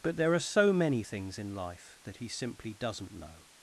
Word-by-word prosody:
But 165 +1 -2
there 165 +1 +4
are 175 - +4
so 205 +3 +5
many 155 - +2
things 95 -3 -8
in 100 -1 -8
life 90 -3 -10
that 100 - -13
he 120 - -9
simply 115 -1 -7
doesn't 105 -4 -6
know. 80 +1 -17
110 Hz, 215 wpm, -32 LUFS, 95-160 Hz, -, so